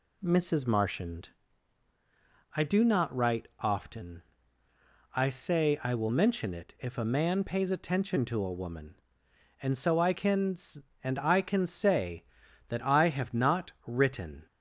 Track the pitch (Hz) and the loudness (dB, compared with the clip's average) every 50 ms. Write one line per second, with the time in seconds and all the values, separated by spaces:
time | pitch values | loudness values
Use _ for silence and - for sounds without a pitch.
0 | _ _ _ _ - 175 175 180 175 - 170 147 131 120 110 101 101 95 - - | _ _ _ _ 0 4 4 4 4 2 0 0 2 2 4 4 4 2 0 -6
1 | 92 85 82 82 - - _ _ _ _ _ _ _ _ _ _ _ _ _ _ | -8 -8 -8 -10 -12 -16 _ _ _ _ _ _ _ _ _ _ _ _ _ _
2 | _ _ _ _ _ _ _ _ _ _ - 156 156 - 202 208 233 233 220 185 | _ _ _ _ _ _ _ _ _ _ -2 -2 0 2 4 4 6 6 4 4
3 | 165 - - 127 120 117 117 117 - - _ - - 107 101 95 - - - 117 | 2 0 0 2 2 2 2 0 -4 -10 _ -2 0 0 0 0 -2 -10 -12 -12
4 | 95 87 87 82 _ _ _ _ _ _ _ _ _ _ _ _ _ _ _ _ | -12 -10 -12 -14 _ _ _ _ _ _ _ _ _ _ _ _ _ _ _ _
5 | _ _ - 131 131 135 131 - - - 175 165 156 151 147 - - 123 123 113 | _ _ -4 -2 -2 -2 -2 -4 -2 0 0 2 2 2 2 0 -2 -4 -2 0
6 | 110 110 117 143 196 240 - - - 98 87 85 85 - - _ - 127 - - | 0 0 2 4 2 2 2 0 -6 -6 -6 -8 -10 -14 -14 _ -8 -6 -4 -2
7 | 113 110 123 143 160 170 185 196 196 - 180 190 190 180 190 185 - - 175 185 | -2 0 0 0 0 0 0 -2 -2 -2 -2 -2 -2 -2 -4 -6 -2 -2 -2 -2
8 | 196 - - 143 120 - 120 110 98 92 92 90 92 87 82 80 76 76 - _ | 0 0 -2 -2 -2 -2 -2 -4 -2 -4 -4 -6 -6 -6 -8 -10 -12 -14 -18 _
9 | _ _ _ _ _ _ _ _ _ _ _ _ - 135 135 131 - 175 165 165 | _ _ _ _ _ _ _ _ _ _ _ _ -2 -2 -2 0 0 0 2 4
10 | 170 180 180 - - 202 196 196 196 190 185 - - - - 147 - _ _ _ | 2 2 0 0 0 0 2 2 0 -2 -4 -6 -10 -12 -12 -14 -18 _ _ _
11 | - 131 131 131 139 156 175 196 190 - 202 196 185 170 - - - 202 185 135 | -4 -4 -2 -2 2 2 2 2 2 0 0 0 0 0 -2 0 2 2 2 2
12 | 92 87 85 85 _ _ _ _ - - - _ _ _ 120 117 - 135 139 147 | 0 -2 -8 -10 _ _ _ _ -20 -20 -20 _ _ _ -6 -4 0 2 4 4
13 | 160 170 135 139 123 - - 117 123 135 165 185 175 - - _ _ - 120 123 | 4 4 2 -2 -4 -2 0 2 2 2 2 0 -2 -10 -18 _ _ -6 2 2
14 | 139 131 - - 90 78 71 73 76 _ _ _ | 2 2 2 -4 -8 -8 -10 -14 -18 _ _ _